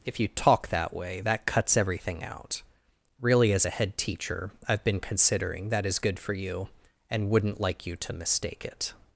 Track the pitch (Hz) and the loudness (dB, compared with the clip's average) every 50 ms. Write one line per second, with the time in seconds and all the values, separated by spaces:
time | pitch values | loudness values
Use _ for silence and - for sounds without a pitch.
0 | _ - - - 107 98 - - - 143 123 - - - - 82 82 - - 87 | _ -8 -2 -2 -2 -2 -2 2 6 6 6 6 2 -4 -2 -2 -2 -4 -6 -8
1 | 90 90 92 95 98 110 110 110 - - - 113 110 - - 117 101 95 90 87 | -8 -6 -8 -4 -2 -2 -2 0 -2 0 2 2 2 4 4 4 4 2 0 -4
2 | - - 87 82 - - - - - - - - - - _ _ _ _ _ _ | -4 -6 -6 -6 -8 -10 -12 -12 -10 -10 -12 -12 -12 -18 _ _ _ _ _ _
3 | _ _ _ _ 123 120 123 123 120 107 101 95 - 107 - - 113 98 - - | _ _ _ _ 2 4 6 8 8 6 6 4 2 0 2 0 -2 -2 0 -4
4 | - - 92 - - - 85 90 90 101 - - - - 110 104 - 113 98 95 | -4 -4 -4 -6 -6 -6 -6 -6 -6 -10 -12 -8 0 0 0 2 2 0 0 0
5 | - - 110 95 - - 107 98 92 90 82 82 95 110 113 104 98 98 95 - | -2 -2 0 2 2 2 2 0 -2 -4 -4 -6 -4 -2 -2 -2 0 -2 -2 0
6 | - 107 95 - - - 101 95 95 92 90 90 95 - - - _ _ _ _ | 0 -2 -2 -2 -4 -6 -4 -4 -4 -4 -4 -6 -6 -8 -12 -20 _ _ _ _
7 | _ _ 113 110 104 101 110 110 101 104 98 - 101 92 95 - - 90 87 - | _ _ -2 -2 0 4 4 4 4 2 0 0 0 0 0 -2 -8 -8 -8 -6
8 | - - - 85 82 - - - - 82 85 _ - - - _ - - - - | -8 -8 -8 -6 -2 -2 -2 0 -2 -4 -6 _ -10 -10 -6 _ -8 -8 -8 -16
9 | - _ _ | -20 _ _